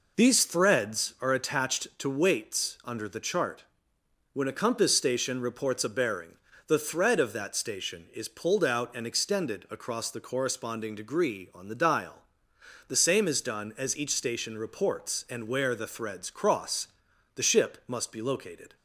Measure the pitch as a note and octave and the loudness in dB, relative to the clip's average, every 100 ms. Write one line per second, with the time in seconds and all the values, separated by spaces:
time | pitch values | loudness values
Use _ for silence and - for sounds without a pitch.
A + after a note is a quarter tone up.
0 | _ - B3 A3+ - E3+ F#3+ D3 G#2 A2 | _ 6 6 8 2 4 6 6 2 -4
1 | - - C3 C3 - C#3+ C3 - - - | -6 -2 0 0 0 0 0 -2 -4 -4
2 | C#3 C3+ F#3 B2+ - - - - B2 A#2 | -4 2 2 2 -2 -4 -4 -6 -10 -6
3 | G#2 A2 - F3 A2+ - _ _ _ _ | -6 -6 -4 -2 -2 -6 _ _ _ _
4 | _ _ _ C3+ C3+ C3+ G3 - F3+ - | _ _ _ -4 -4 2 0 4 4 6
5 | C#3 B2 - B2+ B2 A2+ C#3 B2 B2+ G#2+ | 2 0 -2 -2 -4 -2 -2 0 -2 0
6 | B2 F#2+ E2 - _ - - D3+ - D#3 | 0 0 -8 -20 _ -20 0 0 2 2
7 | G#3+ G#3+ B2 G#2+ G2 - - G2 - E2+ | 2 4 2 -2 -6 -6 -4 -6 -8 -10
8 | E2 A2 A2 - E3 G#3 D3 A#2+ A#2+ B2 | -14 -10 -10 -4 0 4 4 2 -2 -6
9 | A2+ - - G3+ D#3 G2 - G#2+ - A#2 | -4 -4 0 0 -2 -6 -8 -10 -6 -4
10 | - A#2 - B2+ C3 - A#2 A2+ A2 G#2+ | -6 -8 -6 -2 -2 -2 -4 -6 -6 -8
11 | G#2+ D#3 D#3+ G2 F2+ - G2 A#2 E3 C3 | -4 0 0 -2 -12 -16 -12 0 2 2
12 | F2 - _ _ _ _ - - - C3 | -2 -16 _ _ _ _ -20 -20 -2 2
13 | - G3+ F#3+ C3+ - G#2+ G#2 A2 C3 - | 4 4 4 0 -2 -6 -6 -6 -4 -4
14 | C#3+ - C3 A#2 - A2 A2 - G3 - | -2 -2 -2 -4 -6 -6 -8 0 0 0
15 | - - - A#2+ A2 C3 C3+ A2+ A2 - | -6 -8 -6 -8 -2 0 0 -2 -6 -6
16 | A2 F#2 - - G#3 C3 - - - _ | -8 -8 -12 0 2 2 0 -6 -6 _
17 | _ _ _ - - A3+ A2 - - A#2+ | _ _ _ -2 4 4 2 -4 -8 -6
18 | - A2+ A#2+ C3 F#2+ E2 - - | -6 -6 -4 -6 -8 -18 -20 -20